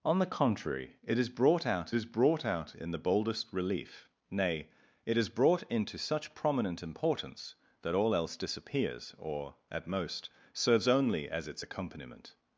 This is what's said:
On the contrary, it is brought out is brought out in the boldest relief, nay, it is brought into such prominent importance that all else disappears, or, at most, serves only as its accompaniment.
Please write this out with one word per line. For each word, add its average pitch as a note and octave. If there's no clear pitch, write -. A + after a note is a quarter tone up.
On E3
the F#3+
contrary, F2+
it A#2
is A#2+
brought D3+
out F#2
is A2+
brought C#3
out F2
in E2+
the E2+
boldest G2+
relief, -
nay, F2+
it A2+
is A2+
brought D#3+
into G#2+
such -
prominent A2+
importance E2
that E2+
all G#2
else E2
disappears, E2
or, D2
at E2
most, F2
serves A#2
only A2+
as D#2+
its -
accompaniment. C#2+